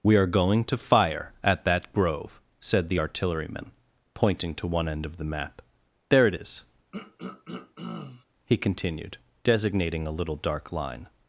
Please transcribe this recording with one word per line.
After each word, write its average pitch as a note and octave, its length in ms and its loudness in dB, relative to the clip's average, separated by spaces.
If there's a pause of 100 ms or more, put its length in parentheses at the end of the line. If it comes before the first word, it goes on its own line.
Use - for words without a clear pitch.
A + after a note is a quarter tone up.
"We G#2+ 140 8
are G2 80 6
going F#2+ 380 4
to A#2+ 140 -4
fire E2+ 640 2
at F#2+ 220 2
that F2+ 280 0
grove," E2+ 480 -2 (180)
said F2+ 300 0
the F2 100 2
artilleryman, D#2+ 760 -4 (420)
pointing F2+ 400 0
to - 120 -6
one E2 200 0
end D#2 180 -6
of D#2 120 -10
the D#2 80 -8
map. D2+ 360 -6 (460)
"There C3+ 180 6
it F#2+ 100 2
is," - 320 -12 (1800)
he A2+ 100 2
continued, F2+ 640 -6 (240)
designating F#2 640 0
a D#2 100 -4
little D#2+ 200 -4
dark D2+ 360 -6
line. C2+ 340 -6 (220)